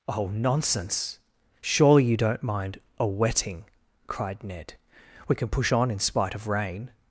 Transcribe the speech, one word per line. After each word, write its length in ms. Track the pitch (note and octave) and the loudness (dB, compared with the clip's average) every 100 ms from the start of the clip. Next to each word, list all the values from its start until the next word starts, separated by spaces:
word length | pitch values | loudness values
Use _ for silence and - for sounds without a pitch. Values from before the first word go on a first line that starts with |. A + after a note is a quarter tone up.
| - | -4
"Oh, 200 | G#2+ F#2+ | -4 -4
nonsense! 920 | G#2+ B2+ C#3+ - A2 F2+ - - - _ _ _ _ | 0 0 0 0 -2 -4 -6 -6 -12 _ _ _ _
surely 420 | - - D3 D3 | -4 6 8 8
you 140 | A#2+ A2+ | 6 2
don't 260 | A2 A#2 | 0 0
mind 360 | B2 G#2 F#2+ G2+ _ _ | -4 -4 -6 -10 _ _
a 60 | |
wetting?" 600 | A2+ G2 A2+ - G#2+ E2+ G#2 _ _ _ - | -2 2 2 0 -4 -10 -16 _ _ _ -12
cried 360 | - G2+ G2 | -6 -6 -6
Ned; 320 | G#2 F2+ - - _ - - - - | -10 -12 -14 -18 _ -20 -20 -20 -2
"we 80 | |
can 120 | - A#2 | -2 0
push 240 | - A#2+ | -2 2
on 200 | A#2+ B2 | 2 2
in 80 | G2+ | 0
spite 360 | - A#2+ F#2+ | -2 0 -2
of 120 | G2+ G#2+ | -4 -4
rain." 440 | G#2 G2+ F#2 B2+ _ _ | -2 -2 -8 -12 _ _